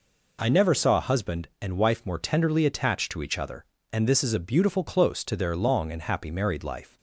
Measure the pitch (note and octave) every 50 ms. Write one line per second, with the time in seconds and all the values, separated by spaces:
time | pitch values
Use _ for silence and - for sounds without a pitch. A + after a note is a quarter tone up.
0 | _ _ _ _ _ _ _ - A2 A2+ C3 F3 G#3 F#3+ D3 - - C3+ G#2+ F2
1 | - - C3 B2 G#2 - E2+ E2+ E2+ - _ _ - F#2+ F#2 F2+ G#2+ A2+ A2+ -
2 | _ - F2 E2 - - - E3 E3 D#3 D#3 D#3+ D#3 C#3+ - - - B2 G2 -
3 | - - - D#2+ D2 C#2+ - - D2 C2 B1 - - _ _ _ _ _ - A2
4 | A2 A#2 C3+ C3+ - A#2+ A2 F#2 F2 F2+ A2+ D#3+ G3 G3+ - G3 E3+ - - F#3
5 | F3 F#2 B1+ - - - A2 F2 F#2 E2+ E2+ F2 G2 B2 C3+ G#2 D#2+ D#2+ D#2+ E2
6 | - - G2+ E2 - D#2 D#2+ F2+ G2+ G#2 E2 C#2+ D2+ C#2+ C2 A#1+ - _ _ _